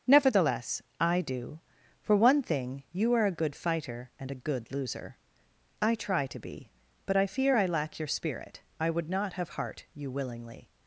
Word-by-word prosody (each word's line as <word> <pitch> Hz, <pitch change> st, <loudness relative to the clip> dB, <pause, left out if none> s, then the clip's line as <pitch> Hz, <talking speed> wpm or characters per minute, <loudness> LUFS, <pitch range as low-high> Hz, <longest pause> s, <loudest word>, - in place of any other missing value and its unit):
"Nevertheless, 200 Hz, -, +5 dB, 0.2 s
I 170 Hz, +2 st, +3 dB
do. 130 Hz, -1 st, -6 dB, 0.4 s
For 210 Hz, -, +4 dB
one 250 Hz, +8 st, +7 dB
thing, 135 Hz, -, -3 dB
you 220 Hz, +7 st, +2 dB
are 230 Hz, -3 st, +5 dB
a 200 Hz, -, +3 dB
good 160 Hz, -4 st, -2 dB
fighter 130 Hz, -8 st, -3 dB
and 135 Hz, -1 st, -7 dB
a -, -, -4 dB
good 125 Hz, -3 st, -4 dB
loser. 135 Hz, -3 st, -5 dB, 0.6 s
I 225 Hz, +2 st, +4 dB
try 190 Hz, -9 st, 0 dB
to -, -, -9 dB
be, -, -, -11 dB, 0.3 s
but 195 Hz, -, 0 dB
I 195 Hz, 0 st, +5 dB
fear 265 Hz, +6 st, +2 dB
I 200 Hz, -4 st, +5 dB
lack 155 Hz, -3 st, -2 dB
your 155 Hz, -, -3 dB
spirit. -, -, -4 dB, 0.2 s
I 165 Hz, +1 st, +2 dB
would 165 Hz, 0 st, -2 dB
not 195 Hz, 0 st, -1 dB
have 180 Hz, -2 st, -4 dB
heart 130 Hz, -7 st, -6 dB
you 145 Hz, -3 st, -7 dB
willingly." 120 Hz, -4 st, -7 dB
160 Hz, 180 wpm, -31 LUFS, 135-195 Hz, 0.6 s, one